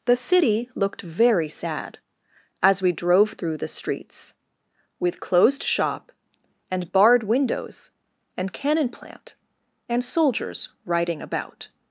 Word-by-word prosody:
The 245 0 +5
city 245 -4 +3
looked 200 0 -2
very 180 0 +2
sad, 150 - -5 0.6
as 195 0 +5
we 180 -1 +3
drove 180 +5 +3
through 160 -3 -4
the - - -5
streets; - - -5 0.7
with 175 0 -2
closed 215 +10 +3
shop, - - -1 0.6
and 185 -2 -4
barred 225 +5 +6
windows, 265 - -2 0.5
and 185 +1 -4
cannon 295 -1 0
plant, - - -16 0.5
and 240 +1 0
soldiers 275 -1 0 0.2
riding 170 -2 -1
about. - - -7
210 Hz, 120 wpm, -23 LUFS, 180-250 Hz, 0.7 s, barred